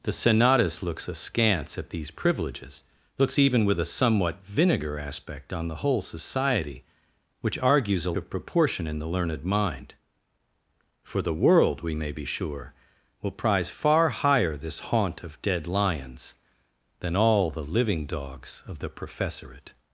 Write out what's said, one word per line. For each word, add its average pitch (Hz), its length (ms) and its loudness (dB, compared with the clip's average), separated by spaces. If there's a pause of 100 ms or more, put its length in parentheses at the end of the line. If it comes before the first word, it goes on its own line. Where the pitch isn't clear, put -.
The 101 100 -2
Senatus 117 680 4
looks 87 260 -4
askance 90 680 0
at - 140 -8
these 80 180 -6
privileges; 82 760 -4 (360)
looks 131 180 2
even 123 280 4
with 98 140 2
a 82 60 0
somewhat 101 580 2
vinegar 101 540 0
aspect 73 560 -8
on 82 140 -4
the 80 180 -6
whole 131 160 2
society; 87 840 -4 (560)
which - 180 -2
argues 107 480 2
a 85 100 0
of 87 160 -4
proportion 139 560 0
in 78 100 -2
the 76 100 -4
learned 82 380 -2
mind, 90 480 0 (1080)
for - 180 -2
the 80 140 0
world, 107 460 4
we 82 120 -2
may 78 180 -2
be 76 140 -6
sure, 73 480 -6 (480)
will 101 100 -2
prize 95 380 0
far 156 400 2
higher 113 480 2
this 78 220 -6
haunt 104 440 0
of 78 200 -12
dead 87 240 0
lions 85 640 -2 (680)
than 85 140 -2
all 104 360 4
the 73 120 -6
living 85 440 0
dogs 71 580 -8
of 73 140 -10
the 76 100 -6
professorate. - 840 -8 (200)